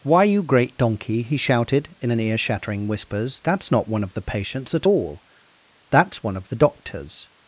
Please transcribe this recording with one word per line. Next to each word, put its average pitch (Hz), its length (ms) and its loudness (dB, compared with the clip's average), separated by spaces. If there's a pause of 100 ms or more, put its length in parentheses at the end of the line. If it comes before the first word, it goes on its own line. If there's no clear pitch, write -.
"Why, 165 200 6
you 208 180 4
great 127 360 2
donkey," 113 440 0
he 120 160 -4
shouted, 131 640 0
in 120 100 -2
an 117 80 0
ear 110 180 0
shattering 104 500 -4
whispers, 107 520 -4
"that's 185 300 -2
not 113 180 2
one 107 160 -2
of 95 100 -8
the 113 80 -6
patients 107 520 -6
at 165 140 0
all. 113 400 0 (680)
That's 165 320 2
one 98 140 -4
of 92 120 -10
the 120 80 -6
doctors." - 720 -2 (180)